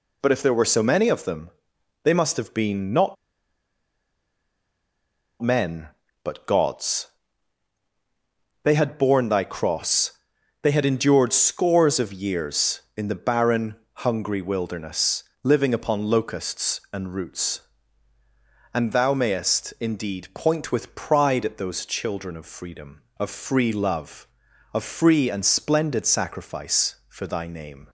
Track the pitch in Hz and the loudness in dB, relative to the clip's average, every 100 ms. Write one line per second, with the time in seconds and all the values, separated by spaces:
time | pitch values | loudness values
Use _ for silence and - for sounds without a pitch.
0 | _ _ 139 131 139 117 110 117 110 175 | _ _ 0 2 4 4 4 4 4 4
1 | 226 156 - 80 82 _ _ _ _ _ | 2 0 -2 -6 -10 _ _ _ _ _
2 | 147 170 151 - 113 - 107 101 95 131 | 2 4 2 -2 -4 -2 -2 -2 0 0
3 | 190 - _ _ _ _ _ _ _ _ | 0 -2 _ _ _ _ _ _ _ _
4 | _ _ _ _ _ _ _ _ _ _ | _ _ _ _ _ _ _ _ _ _
5 | _ _ _ _ 120 123 87 82 76 _ | _ _ _ _ 0 2 0 -4 -12 _
6 | _ _ 76 73 - 101 73 - - - | _ _ -10 -8 0 2 2 -2 -6 -6
7 | - _ _ _ _ _ _ _ _ _ | -8 _ _ _ _ _ _ _ _ _
8 | _ _ _ _ _ _ 147 151 151 - | _ _ _ _ _ _ 2 4 2 2
9 | 131 135 117 104 95 - 98 80 - - | 4 4 4 2 0 -2 -2 -2 -2 -2
10 | - _ _ _ _ _ 143 147 139 131 | -4 _ _ _ _ _ 0 2 2 2
11 | 139 139 120 - - - 180 170 156 139 | 6 6 6 2 0 0 2 6 4 2
12 | 104 95 98 90 76 - - - _ - | -4 -2 -2 -2 -2 -2 -4 -4 _ -6
13 | 104 95 - 120 117 113 113 104 _ - | -4 -2 0 2 2 2 -2 -10 _ -4
14 | 127 110 104 101 90 95 87 87 78 - | -2 -2 -2 -4 -2 -2 -2 -8 -8 -4
15 | - - _ _ 127 143 135 117 - 104 | -4 -4 _ _ 2 2 4 0 0 -2
16 | 104 113 110 85 - - - - _ 98 | 2 0 0 -8 -8 -6 -6 -6 _ -8
17 | 95 92 87 - - - _ _ _ _ | -6 -6 -8 -6 -6 -6 _ _ _ _
18 | _ _ _ _ _ _ _ 117 117 123 | _ _ _ _ _ _ _ -4 0 2
19 | 131 139 120 92 90 - - - 113 104 | 2 2 0 0 -2 -4 -4 -8 -6 -4
20 | 107 92 - - 156 165 - 120 - - | -6 -6 -10 -2 0 0 -4 -6 -6 -16
21 | - 147 143 127 107 - 95 85 - - | 0 2 4 2 -2 -4 -6 -6 -8 -6
22 | 117 101 98 82 78 - 90 80 71 73 | -4 -6 -8 -12 -14 -14 -12 -12 -16 -18
23 | _ _ 101 - - 131 120 107 98 82 | _ _ -8 -8 0 2 2 0 0 -2
24 | 73 - - _ _ _ _ 110 - - | -6 -20 -20 _ _ _ _ -6 -6 2
25 | 165 160 123 101 - - - 151 151 120 | 4 6 2 0 0 -2 0 0 2 -2
26 | - - 92 - - 71 76 - - - | 0 -2 -2 -8 -10 -12 -2 -2 -2 -6
27 | _ - 92 87 85 82 76 69 71 | _ -10 -6 -6 -6 -10 -12 -16 -20